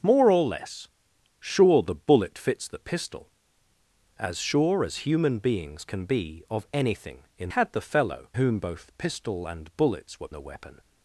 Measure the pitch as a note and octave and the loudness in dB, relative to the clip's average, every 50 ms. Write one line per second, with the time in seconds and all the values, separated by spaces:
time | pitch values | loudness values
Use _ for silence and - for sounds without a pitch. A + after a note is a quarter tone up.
0 | - F#3+ B3+ C#4 C4 A3 F#3 F3 D#3+ A#2+ E2 - - - - - - _ _ _ | 4 4 6 8 8 6 6 6 2 0 -4 -6 -10 -12 -16 -18 -18 _ _ _
1 | _ _ _ _ _ _ _ _ - - - - F#3+ F#3 E3+ B2+ F2 F2 F2 - | _ _ _ _ _ _ _ _ -12 -4 6 6 8 8 8 6 4 2 -8 -6
2 | _ - D3 A#2 F#2+ - _ - - C3 - _ - - - - _ - F3 F3 | _ 6 6 6 6 0 _ -6 -4 -4 -4 _ -8 -14 -14 -14 _ -8 -8 -8
3 | - - - - - _ _ _ _ _ _ _ _ _ _ _ _ _ _ _ | -8 -10 -14 -16 -18 _ _ _ _ _ _ _ _ _ _ _ _ _ _ _
4 | _ _ _ - G#2 F#2 F2 - - - - C#3+ D3+ E3+ G3 F#3+ A#2 D#2+ - - | _ _ _ -8 -8 -8 -6 -6 -6 0 2 2 2 2 2 0 -2 -4 -4 -8
5 | - C#3 D#3 D#3+ E3 C#3+ B2 G#2+ - B2+ A#2 F#2 D#2+ C#2+ D2 - - - - F#2+ | -4 -2 0 0 2 0 -2 0 0 -2 -2 -2 -4 -10 -12 -14 -12 -10 -8 -8
6 | F#2 F2+ C3+ A#2+ F2 D#2+ D#2 E2 - _ A2+ A2 - _ - C#3+ C3+ A#2+ G2 - | -4 -2 -2 -2 -2 -6 -12 -16 -10 _ -6 -6 -6 _ -4 -2 -2 -2 -2 -4
7 | - E2 B1 C2 - _ _ _ F2+ F2+ - - - - - G#2+ - - - D3+ | -10 -18 -18 -18 -20 _ _ _ -10 -4 -2 -2 -2 -2 -2 -8 -6 0 0 0
8 | C3+ F#2+ C#2 - - _ - B2 C3+ B2+ A2+ G2+ - F2 E2+ - - - _ - | 0 0 -4 -10 -14 _ -2 0 0 2 0 0 -4 -6 -8 -10 -14 -20 _ -8
9 | - E3+ - - _ A#2 G2+ F2 F2 D#2+ E2+ E2 D#2 D#2 _ - D#3 C#3 F#2+ C#2+ | -8 -6 -6 -6 _ -8 -8 -6 -8 -8 -10 -12 -14 -16 _ 0 2 2 2 -2
10 | - - - _ - - D#2 D2 C#2 C#2+ C2+ - - - C#2+ C#2 _ _ _ _ | -10 -18 -16 _ -14 -14 -14 -14 -14 -14 -16 -16 -18 -20 -20 -20 _ _ _ _